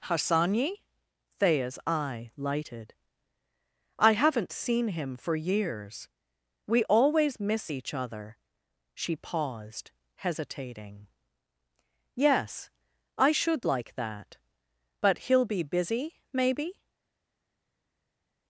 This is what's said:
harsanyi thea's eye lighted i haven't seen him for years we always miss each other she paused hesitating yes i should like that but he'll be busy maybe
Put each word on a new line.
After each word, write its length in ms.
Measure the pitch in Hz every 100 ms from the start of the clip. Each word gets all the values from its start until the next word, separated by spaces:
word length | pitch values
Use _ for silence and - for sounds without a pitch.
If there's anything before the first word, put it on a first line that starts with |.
harsanyi 800 | - 165 - 165 175 208 294 403 _ _ _ _ _ _
thea's 400 | 190 151 127 -
eye 460 | - 160 143 117 117
lighted 600 | - 139 147 151 117 110 _ _ _ _ _ _ _ _ _ _ -
i 140 | 220
haven't 380 | 214 294 269 -
seen 380 | - - 240 233
him 260 | 170 135
for 200 | 123 -
years 760 | 156 156 208 190 110 101 - - _ _ _ _ _
we 180 | - 233
always 540 | - 220 277 311 302 -
miss 320 | 202 214 -
each 240 | 135 -
other 440 | 139 123 107 107 - _ _ _ _ _
she 220 | - -
paused 760 | 160 - 170 147 113 107 - - _ _
hesitating 920 | _ 180 160 151 - 127 107 104 101 104 _ _ _ _ _ _ _ _ _ _
yes 540 | - 285 233 110 - - _ _ _ _ -
i 140 | 277
should 340 | 302 330 311
like 300 | 180 131 -
that 420 | - 113 104 - - _ _ _ _ _ _
but 280 | 202 180 -
he'll 160 | 254
be 180 | 240 202
busy 580 | 147 175 175 226 311 _ _
maybe 540 | 254 254 262 320 392 _ _ _ _ _ _ _ _ _ _ _ _ _ _ _ _